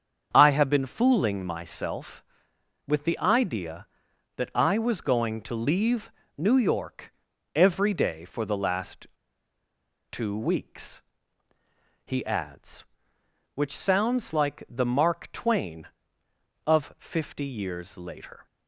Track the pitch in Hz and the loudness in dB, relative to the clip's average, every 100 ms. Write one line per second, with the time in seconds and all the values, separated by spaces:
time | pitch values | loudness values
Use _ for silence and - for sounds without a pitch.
0 | _ _ _ 131 147 143 135 143 135 - | _ _ _ 6 6 6 2 2 0 0
1 | 254 240 113 98 92 85 85 - 85 98 | 4 4 2 0 -2 -6 -8 -6 -4 -6
2 | 147 - _ _ _ _ _ _ - 147 | -8 -18 _ _ _ _ _ _ -2 0
3 | - - 175 240 208 113 85 85 - _ | 0 0 2 2 2 -2 -6 -8 -14 _
4 | _ _ _ - 123 110 147 208 226 202 | _ _ _ -6 -2 2 2 2 0 -2
5 | - 120 113 110 - 113 120 180 226 240 | 0 2 2 -2 -4 -2 0 2 0 -2
6 | - _ _ - 175 262 202 110 85 - | -6 _ _ -2 2 4 4 0 -4 -14
7 | - _ _ _ _ 147 185 175 208 165 | -20 _ _ _ _ 4 4 6 0 2
8 | 101 80 85 - 104 101 95 90 92 - | 0 0 -10 -6 -2 0 0 -2 -6 -14
9 | - _ _ _ _ _ _ _ _ _ | -20 _ _ _ _ _ _ _ _ _
10 | _ - 107 104 127 180 - - - - | _ -4 -2 -2 -2 -2 -4 -14 -12 -14
11 | _ _ _ _ _ _ _ _ _ _ | _ _ _ _ _ _ _ _ _ _
12 | - 131 - 101 73 - - - - _ | -6 -4 0 -2 -4 -14 -16 -16 -16 _
13 | _ _ _ _ _ - 143 - - 190 | _ _ _ _ _ -4 -4 -2 0 2
14 | 226 247 - 156 147 - - 120 123 127 | 2 -2 -2 0 0 -2 -12 -2 0 2
15 | 165 165 - - 233 214 95 82 - _ | 2 0 -8 -4 0 0 -2 -8 -16 _
16 | _ _ _ _ _ _ - 156 - - | _ _ _ _ _ _ 2 2 2 -20
17 | - 165 151 - 139 120 95 87 87 - | -6 -4 -4 -8 -6 -4 -4 -4 -8 -12
18 | 87 78 - - - _ | -12 -12 -16 -20 -20 _